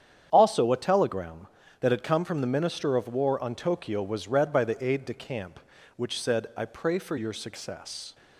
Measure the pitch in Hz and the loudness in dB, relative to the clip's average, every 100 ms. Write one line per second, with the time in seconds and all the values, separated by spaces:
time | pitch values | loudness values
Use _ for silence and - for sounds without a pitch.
0 | _ - - 170 214 - 120 127 - 196 | _ -20 6 8 8 6 2 2 2 4
1 | 156 95 82 80 98 _ - _ 127 123 | 2 0 -8 -12 -18 _ -20 _ 2 2
2 | - 160 180 160 123 135 165 - 151 127 | 2 0 0 -2 0 0 -2 -2 0 0
3 | 117 123 139 135 123 120 175 175 - 104 | 0 -2 0 0 -4 -4 -2 -2 -2 -4
4 | 98 110 95 135 151 143 113 110 127 135 | -2 -6 0 0 2 2 0 -2 -2 -2
5 | 135 113 - 123 90 - - - - - | -4 -12 -8 -8 -8 -14 -20 -20 -20 -8
6 | 120 - - 113 110 - 117 - 165 180 | -6 -4 0 -2 -2 -8 -10 -4 -2 -2
7 | - 147 110 104 113 - - 92 - - | -4 -4 -4 -6 -12 -12 -12 -12 -12 -14
8 | - - - | -14 -20 -20